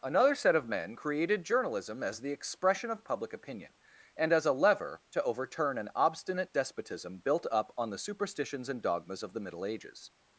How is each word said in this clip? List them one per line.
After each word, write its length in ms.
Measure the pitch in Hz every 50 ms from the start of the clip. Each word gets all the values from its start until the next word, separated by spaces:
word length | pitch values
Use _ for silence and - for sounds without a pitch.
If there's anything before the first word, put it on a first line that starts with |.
| -
Another 300 | 131 147 190 247 285 -
set 220 | - - 190 160
of 120 | 156 127
men 300 | 113 107 92 82 92 -
created 480 | - - 151 147 147 165 170 208 196 165
journalism 580 | - 220 254 240 165 113 98 90 - 107 131
as 200 | 123 98 104 110
the 100 | 123 143
expression 580 | 143 - - - - _ - 185 196 - - 226
of 140 | 226 208 _
public 300 | - 127 101 113 - -
opinion, 400 | 107 - - 127 101 82 - _ _ _ - - - - - _
and 160 | - 160 160
as 140 | 165 160 151
a 80 | 156 135
lever 500 | 131 170 208 196 - - 71 76 - _ _
to 100 | - 165 -
overturn 540 | 131 113 120 131 123 - - 156 139 131
an 120 | 117 107 104 -
obstinate 600 | 117 139 165 160 - - - 185 180 185 - _
despotism 640 | 143 131 - - - 107 - 95 85 - 90 92
built 280 | 92 _ 135 147 170 - -
up 220 | 113 110 107 - -
on 140 | - 117 110
the 80 | 101
superstitions 720 | 92 - - 202 - 202 190 - - 139 - - 131 123 127
and 120 | 135 120
dogmas 400 | 101 98 87 87 82 85 95 92
of 120 | 110 92 92
the 80 | 110
Middle 240 | 101 92 - 85 95
Ages. 460 | 101 113 98 - - - - - - _ _ _ _ _